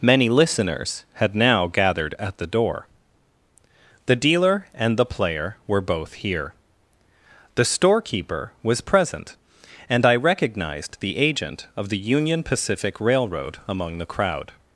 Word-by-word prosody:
Many 125 Hz, -1 st, +6 dB
listeners 115 Hz, -, +1 dB
had 100 Hz, -, -1 dB
now 115 Hz, -5 st, +5 dB
gathered 85 Hz, -3 st, +1 dB
at 100 Hz, -2 st, -8 dB
the 85 Hz, -, -6 dB
door. 115 Hz, +6 st, -1 dB, 1.2 s
The 125 Hz, -, +6 dB
dealer 180 Hz, +9 st, +3 dB
and 115 Hz, 0 st, 0 dB
the 125 Hz, -, +4 dB
player 85 Hz, -3 st, -4 dB
were 100 Hz, -1 st, +1 dB
both 80 Hz, -5 st, -4 dB
here. -, -, -5 dB, 1.0 s
The 120 Hz, -, +3 dB
storekeeper 195 Hz, -, +1 dB
was 115 Hz, +2 st, +1 dB
present, 185 Hz, -1 st, 0 dB, 0.5 s
and 120 Hz, +1 st, +2 dB
I 120 Hz, -1 st, +8 dB
recognized 110 Hz, -, -1 dB
the 100 Hz, -1 st, -4 dB
agent 145 Hz, +1 st, 0 dB
of 100 Hz, -2 st, -6 dB
the 105 Hz, -, -2 dB
Union 150 Hz, +10 st, +1 dB
Pacific 105 Hz, -, -2 dB
Railroad 120 Hz, -4 st, -1 dB
among 85 Hz, -4 st, -6 dB
the 85 Hz, -, -8 dB
crowd. -, -, -4 dB
115 Hz, 135 wpm, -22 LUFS, 95-135 Hz, 1.2 s, I